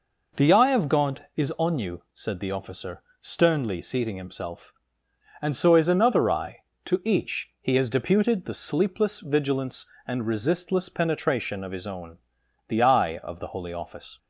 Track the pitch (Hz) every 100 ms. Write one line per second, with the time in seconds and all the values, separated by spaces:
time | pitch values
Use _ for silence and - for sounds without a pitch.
0 | _ _ _ - 143 196 262 254 147 147
1 | 143 139 - - 139 - 165 156 95 87
2 | _ - - 95 98 98 - 92 92 85
3 | _ _ - - 170 156 117 87 - 131
4 | 113 92 92 - 87 85 - _ _ _
5 | _ _ _ - 151 139 175 165 156 180
6 | 233 196 110 78 85 - _ _ - 214
7 | 220 190 - - - _ - 131 127 127
8 | - 202 208 208 123 107 - 147 196 -
9 | 208 - 151 147 139 135 131 - - -
10 | - 123 110 110 117 175 - 185 - -
11 | 165 151 - 127 - 101 95 92 98 92
12 | 85 85 _ _ _ _ _ 110 123 127
13 | 85 82 - 87 90 95 87 87 85 85
14 | - -